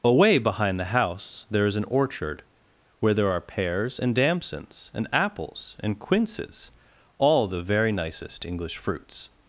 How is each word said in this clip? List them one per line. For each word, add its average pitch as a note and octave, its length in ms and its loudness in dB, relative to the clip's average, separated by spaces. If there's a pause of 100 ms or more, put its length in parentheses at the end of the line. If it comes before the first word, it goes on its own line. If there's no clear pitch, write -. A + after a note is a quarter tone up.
Away D3+ 340 6
behind G#2 420 2
the F2+ 60 -2
house G2 640 -2
there G#2 160 4
is G2+ 80 0
an G#2+ 80 0
orchard, B2 600 -2 (560)
where A2 140 4
there G2+ 160 4
are F2+ 120 2
pears G2 580 -2
and B2 160 0
damsons C#3 800 -2
and A2+ 180 -4
apples - 680 -4
and G#2+ 200 -2
quinces, - 720 -2 (460)
all C#3 300 4
the F#2 140 -4
very G#2+ 300 2
nicest - 540 -6
English E2+ 320 -6
fruits. - 520 -6 (180)